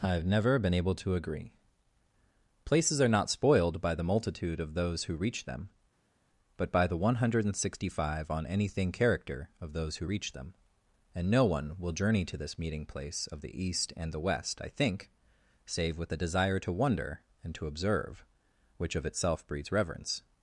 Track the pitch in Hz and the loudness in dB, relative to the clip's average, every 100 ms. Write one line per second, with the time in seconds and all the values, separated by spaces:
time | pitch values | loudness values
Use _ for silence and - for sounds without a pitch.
0 | 98 87 87 107 110 135 98 90 87 90 | 2 2 4 4 4 4 4 4 4 0
1 | 101 90 80 76 - _ _ _ _ _ | 0 0 -2 -6 -8 _ _ _ _ _
2 | _ _ _ _ _ _ - 156 160 143 | _ _ _ _ _ _ 2 4 4 4
3 | 123 107 - - 135 131 85 85 85 82 | 6 6 2 2 6 6 6 2 0 0
4 | 85 107 - - 87 80 78 80 87 82 | 2 2 0 -4 -4 -2 -2 0 0 0
5 | - 80 107 - - 64 98 _ _ _ | -4 -2 -2 -2 -8 -8 -10 _ _ _
6 | _ _ _ _ _ - 87 90 90 85 | _ _ _ _ _ -6 0 2 4 2
7 | 104 123 117 117 104 95 98 - 95 - | 2 2 2 2 2 -2 -4 -4 -6 -2
8 | 76 78 78 80 80 98 101 - 92 - | -2 -2 -2 -4 -2 0 0 0 -2 2
9 | 120 92 - 67 - _ 82 80 78 - | 2 2 -2 -10 -10 _ -8 -4 -6 -4
10 | 80 101 - - 67 - _ _ _ _ | -4 -4 -6 -10 -14 -16 _ _ _ _
11 | _ 90 90 120 117 76 73 90 87 80 | _ -4 2 4 4 2 -4 -6 -6 0
12 | 101 107 87 71 73 - 82 78 73 - | 2 2 0 -6 -8 -6 -4 -4 -8 -10
13 | 71 - - 76 - 76 92 87 - - | -8 -8 -8 -10 -10 -6 -4 -2 -6 -6
14 | 82 78 87 76 - - - - 143 92 | -6 -2 -2 -2 -4 -8 -10 -2 -2 -2
15 | - _ _ _ _ _ - - 82 80 | -12 _ _ _ _ _ -10 -2 -2 -2
16 | 85 76 85 92 95 95 - 87 139 87 | -4 -2 0 2 2 0 -2 0 0 0
17 | 60 - _ _ 85 - 78 76 95 95 | -2 -10 _ _ -12 -8 -8 -4 0 0
18 | - - - _ _ _ _ _ 87 82 | -2 -14 -20 _ _ _ _ _ -4 -2
19 | 87 - 90 80 - 73 - 98 87 - | -4 -2 -2 -2 -4 -8 -2 0 0 -6
20 | - - _ _ | -8 -10 _ _